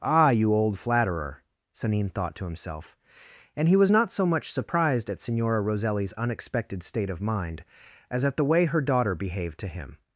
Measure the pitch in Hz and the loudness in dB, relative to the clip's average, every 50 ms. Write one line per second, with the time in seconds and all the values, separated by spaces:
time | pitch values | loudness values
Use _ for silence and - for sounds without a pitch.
0 | - - 151 165 160 139 123 110 107 107 107 107 110 110 101 - - 120 120 120 | 0 2 4 6 6 6 6 6 4 4 4 4 4 2 0 -2 -2 0 2 2
1 | 117 98 87 82 76 71 69 - _ _ _ _ _ _ _ - - 110 107 104 | 2 2 0 -2 -4 -6 -8 -12 _ _ _ _ _ _ _ -6 -2 0 0 0
2 | 104 95 - 104 92 85 - - 95 87 82 - - 87 78 78 - - _ _ | -2 -2 -2 -4 -6 -4 -6 -8 -8 -8 -6 -8 -8 -10 -10 -10 -12 -16 _ _
3 | _ _ _ - - - - - _ _ _ 143 156 165 185 196 196 190 208 220 | _ _ _ -20 -20 -20 -20 -20 _ _ _ 0 2 4 6 6 6 6 4 4
4 | 233 190 - - 190 180 170 151 - - - 135 120 - - 170 165 156 135 120 | 2 0 -2 0 0 2 0 0 -2 -4 -6 -6 -4 -2 0 0 2 2 2 0
5 | 110 - 95 - - - 117 117 113 113 113 110 101 107 107 101 110 110 107 104 | -2 -4 -8 -6 -4 -4 -2 0 0 0 0 0 0 0 -2 0 0 0 0 0
6 | 101 98 - - 117 120 117 - - - - 120 110 _ 104 90 - - - 120 | -2 -4 -4 -4 -4 -4 -4 -6 -8 -4 -4 -4 -4 _ -8 -8 -8 -6 -4 -4
7 | 101 95 90 80 101 110 110 101 87 82 82 80 - _ _ - - - - - | -2 -2 -4 -4 -2 -2 -2 -2 -2 -4 -6 -10 -12 _ _ -20 -20 -20 -20 -20
8 | _ _ 123 127 131 139 135 - 147 139 160 170 180 151 143 160 139 135 131 123 | _ _ -2 0 0 0 0 0 0 2 4 4 2 2 0 0 0 2 0 2
9 | 120 104 92 80 98 92 85 98 87 85 78 - - 90 78 90 71 65 67 _ | 2 0 -2 -2 -4 -4 -4 -4 -4 -6 -6 -8 -10 -8 -8 -10 -12 -12 -16 _
10 | _ _ _ | _ _ _